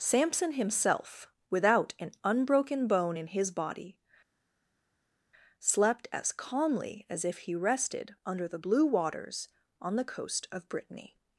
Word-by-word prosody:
Samson 315 +6 +3
himself, 220 -5 +1 0.2
without 205 +5 +5
an 170 -3 -9
unbroken 270 +4 +3
bone 175 -5 +2
in 160 0 -7
his 195 +3 -1
body, 180 +2 -7 1.6
slept 225 +3 +3
as - - -1
calmly 260 -6 -2
as 175 0 -4
if 175 0 -2
he 175 -1 -6
rested 250 +6 0
under 185 -2 -3
the 170 0 -8
blue 220 - +4
waters 165 - -2 0.3
on 180 +5 -3
the 255 - 0
coast - - -4
of - - -9
Brittany. - - -10
205 Hz, 130 wpm, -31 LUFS, 180-255 Hz, 1.6 s, without